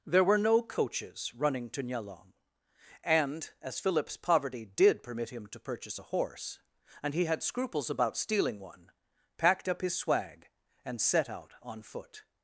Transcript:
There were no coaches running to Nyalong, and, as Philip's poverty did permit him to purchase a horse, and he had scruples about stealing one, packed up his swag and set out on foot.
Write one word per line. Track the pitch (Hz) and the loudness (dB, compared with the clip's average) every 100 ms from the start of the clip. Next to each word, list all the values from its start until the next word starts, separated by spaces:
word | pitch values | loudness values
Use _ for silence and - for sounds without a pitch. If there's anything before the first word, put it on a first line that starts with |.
There | - 180 | 4 4
were | 180 208 | 6 4
no | 214 226 | 4 2
coaches | 233 - 131 - 101 - - | 2 -2 0 -2 -8 -10 -10
running | 117 147 131 120 | -2 0 0 -6
to | - | -6
Nyalong, | 123 123 101 87 92 _ _ _ _ _ - - | -4 -6 -6 -14 -18 _ _ _ _ _ -20 -10
and, | - 160 139 156 - _ | 2 2 2 -4 -10 _
as | 143 - | -8 -2
Philip's | 190 165 117 - | 2 2 0 -6
poverty | - 165 131 120 | 2 2 2 -8
did | 107 95 196 - | -10 6 6 6
permit | - 117 113 | -4 -4 -4
him | 123 104 | -6 -12
to | - | -12
purchase | - 120 107 - | -8 -8 -8 -12
a | |
horse, | - 185 101 - - - _ _ _ - | -4 -2 -2 -4 -12 -12 _ _ _ -8
and | 147 | -4
he | 151 165 | 0 0
had | 160 | 0
scruples | - - 262 151 139 | -2 -4 -2 -2 -2
about | 127 117 - | 0 0 0
stealing | - 214 147 104 | 0 2 0 -2
one, | 92 - - _ _ _ _ - | -12 -16 -20 _ _ _ _ 2
packed | 165 190 - | 2 2 -2
up | 180 | -2
his | 180 - | -2 -4
swag | - 131 90 80 - _ _ _ 135 | 0 0 0 -14 -20 _ _ _ -10
and | 120 | -2
set | - 170 135 | 2 2 0
out | 98 80 - | -8 -12 -16
on | 123 110 | -12 -12
foot. | - 117 - - _ _ | -10 -10 -10 -20 _ _